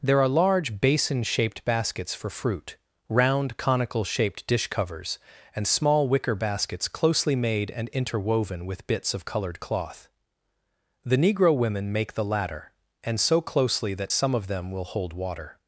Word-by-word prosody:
There 135 +1 +5
are 135 - +5
large 160 - +2
basin 135 -1 +3
shaped 115 0 0
baskets 115 -2 -1
for - - -7
fruit, - - -4 0.3
round, 130 +2 +2
conical 125 -4 0
shaped 105 +1 -2
dish 120 -2 +2
covers, 85 -5 -4 0.4
and 105 -1 -2
small 150 +2 +4
wicker 130 -2 +1
baskets 100 -3 -2
closely 160 -3 +2
made 110 -5 0
and 115 +1 -6
interwoven 110 -7 -2
with 95 0 -9
bits - - 0
of - - -7
colored 95 -6 -4
cloth. - - -6 1.0
The 130 +1 +3
Negro 180 0 +5
women 105 -5 -1
make 110 0 -2
the 110 - -2
latter, 100 -7 -4 0.3
and 115 -1 -2
so 165 +9 +5
closely 130 -9 +1
that 100 0 -3
some 135 -2 +3
of 105 -5 -2
them 95 -2 -5
will 95 -1 -5
hold 90 -2 -5
water. 85 -3 -8
115 Hz, 160 wpm, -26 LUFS, 100-135 Hz, 1.0 s, There